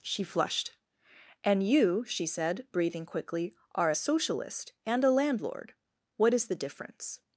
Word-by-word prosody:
She - - -2
flushed. - - -1 0.7
"And 200 -2 +4
you," 220 -4 +5
she 185 -6 -2
said, 170 +9 -2
breathing 170 -2 -1
quickly, 170 +1 -5 0.2
"are 160 - +3
a 155 - +2
Socialist 320 - -1
and 240 +4 +1
a 265 - +7
landlord. 275 - 0 0.4
What 225 +2 +5
is 240 -1 +3
the 185 - -3
difference?" 140 -2 -8
200 Hz, 145 wpm, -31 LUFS, 170-260 Hz, 0.7 s, a